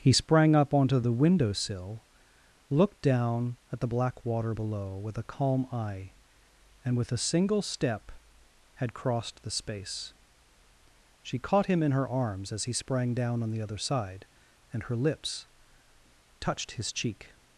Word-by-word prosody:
He 135 -3 +8
sprang 155 +4 +7
up 145 -1 +5
onto 135 -2 +5
the 120 0 +1
window 135 - +5
sill, 100 +3 -5 0.6
looked 185 +9 +3
down 120 -3 +1 0.2
at 125 - -7
the 130 - 0
black 125 +2 -2
water 115 -1 -1
below 105 -3 -5
with 110 +2 -8
a - - -3
calm 130 +2 -1
eye, 100 -5 -7 0.7
and 125 -1 +1
with 120 +1 -2
a - - +1
single 195 - +2
step 125 - -3 0.6
had 125 -3 -4
crossed 120 -2 -4
the 110 - -8
space. 100 -1 -5 1.1
She 130 - -5
caught 195 +10 +3
him 185 -3 +3
in 150 -3 +3
her 135 -1 +1
arms 110 -6 -3
as 105 -2 -2
he 120 - -4
sprang 125 +1 -1
down 120 -1 -1
on 110 -1 -3
the 110 0 -4
other 105 -1 -7
side 100 -5 -3 0.5
and 115 - -5
her 120 - -4
lips 140 +5 -1 0.9
touched - - -3
his - - -4
cheek. - - -5
120 Hz, 160 wpm, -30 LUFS, 110-135 Hz, 1.1 s, He